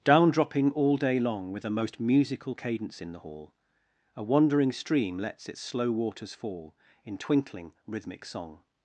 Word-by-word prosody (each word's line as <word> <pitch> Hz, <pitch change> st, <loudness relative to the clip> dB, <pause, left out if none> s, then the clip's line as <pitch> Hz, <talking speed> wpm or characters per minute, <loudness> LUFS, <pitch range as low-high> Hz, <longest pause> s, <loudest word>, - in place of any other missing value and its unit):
Down 160 Hz, +3 st, +8 dB
dropping 150 Hz, -2 st, +2 dB
all 140 Hz, -1 st, +3 dB
day 130 Hz, -2 st, +1 dB
long, 105 Hz, -6 st, -2 dB
With 105 Hz, +2 st, -8 dB
a 110 Hz, -, -5 dB
most 110 Hz, +1 st, -3 dB
musical 130 Hz, +1 st, +2 dB
cadence 115 Hz, -5 st, -6 dB
in 85 Hz, 0 st, -10 dB
the 85 Hz, -, -13 dB
hall, 75 Hz, -1 st, -15 dB, 0.6 s
A -, -, -8 dB
wandering 145 Hz, +2 st, +4 dB
stream 120 Hz, -, -1 dB
lets 105 Hz, +3 st, -7 dB
its -, -, -11 dB
slow 120 Hz, -1 st, -2 dB
waters 110 Hz, -2 st, -4 dB
fall 85 Hz, -8 st, -10 dB, 0.3 s
In 100 Hz, -, -10 dB
twinkling 135 Hz, -, -2 dB
rhythmic -, -, -10 dB
song. 80 Hz, -3 st, -11 dB
120 Hz, 170 wpm, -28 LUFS, 100-140 Hz, 0.6 s, Down